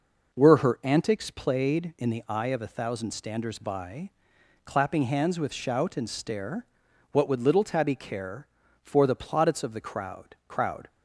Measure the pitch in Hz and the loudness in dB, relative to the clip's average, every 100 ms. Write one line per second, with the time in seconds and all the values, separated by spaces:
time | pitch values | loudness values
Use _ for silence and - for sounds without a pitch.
0 | _ _ _ - 147 147 131 117 131 147 | _ _ _ 6 8 10 6 0 2 2
1 | 196 220 - - - 131 135 160 170 - | 4 0 -2 -6 -2 0 0 -2 -6 -4
2 | 120 113 - 107 120 131 107 - 117 120 | -4 -4 -4 -4 -4 -6 -8 -6 -6 -4
3 | 110 - 110 113 113 104 107 95 90 120 | -6 -8 -8 -6 -6 -8 -8 -8 -8 -12
4 | 190 _ _ _ _ _ - - 139 160 | -14 _ _ _ _ _ -2 0 0 0
5 | 127 143 165 170 143 - - 123 175 - | 0 0 0 -2 -4 -4 -4 -2 -2 -4
6 | 113 - - 104 98 202 - _ _ _ | -8 -8 -8 -8 -8 -10 -12 _ _ _
7 | _ 143 143 127 123 180 214 165 147 135 | _ 0 2 2 4 4 2 0 0 -2
8 | - 101 95 110 - _ _ _ - 143 | -6 -8 -8 -12 -18 _ _ _ 0 4
9 | 139 120 - 156 160 151 123 110 - 107 | 4 2 -2 2 2 0 -8 -8 -10 -10
10 | 95 90 - - _ - 110 73 - _ | -10 -14 -18 -20 _ -2 -2 -2 -16 _